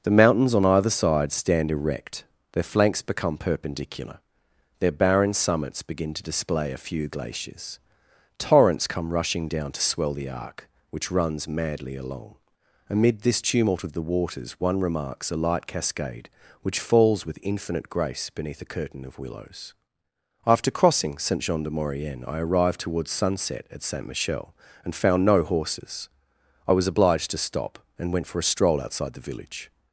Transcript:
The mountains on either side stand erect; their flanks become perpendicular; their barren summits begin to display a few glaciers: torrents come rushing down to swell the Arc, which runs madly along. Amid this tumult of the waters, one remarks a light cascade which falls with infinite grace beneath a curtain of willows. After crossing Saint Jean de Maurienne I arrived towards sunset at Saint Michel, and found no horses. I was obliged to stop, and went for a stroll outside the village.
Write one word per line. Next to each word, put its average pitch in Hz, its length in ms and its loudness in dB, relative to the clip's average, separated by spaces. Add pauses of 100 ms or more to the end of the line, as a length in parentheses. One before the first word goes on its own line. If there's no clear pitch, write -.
The 104 80 2
mountains 113 440 8
on 98 100 6
either 98 240 6
side 76 420 2
stand 80 380 0
erect; 73 540 -4 (300)
their 87 100 -2
flanks 104 400 2
become 80 340 -4
perpendicular; 73 800 -6 (640)
their 90 120 2
barren 95 400 4
summits 80 520 -2
begin 78 320 -6
to - 80 -10
display 80 480 -4
a 65 60 -8
few 78 300 -6
glaciers: - 720 -10 (600)
torrents 117 480 6
come 82 260 -4
rushing 82 340 -2
down 76 260 -4
to - 80 -6
swell 73 340 -2
the 69 120 -6
Arc, 65 400 -12 (220)
which - 220 -8
runs 82 360 0
madly 76 480 -4
along. 65 420 -10 (520)
Amid 107 320 2
this - 220 0
tumult 107 400 2
of 78 100 -8
the 85 80 -4
waters, 82 520 -4
one 92 260 0
remarks 80 500 -4
a 82 80 -4
light 82 300 0
cascade 67 640 -6 (320)
which - 160 -4
falls 110 480 4
with 80 160 -8
infinite 95 440 -4
grace 73 440 -4
beneath 76 280 -8
a - 140 -12
curtain 71 320 -8
of 65 140 -14
willows. 53 560 -14 (720)
After 117 240 4
crossing 78 480 2
Saint 82 240 -2
Jean 80 180 -2
de 78 80 -4
Maurienne 73 580 -4
I 78 120 -6
arrived 87 400 2
towards 82 320 -4
sunset - 580 -4
at - 140 -14
Saint - 240 -8
Michel, - 480 -6 (280)
and 87 120 -6
found 92 300 4
no 98 180 6
horses. - 680 -4 (580)
I 95 60 4
was 92 160 4
obliged 87 440 2
to - 140 -6
stop, - 340 -8 (200)
and 87 140 -4
went 87 160 -2
for 87 100 -4
a - 100 -2
stroll 80 320 2
outside 64 340 -6
the 67 160 -10
village. - 420 -12 (200)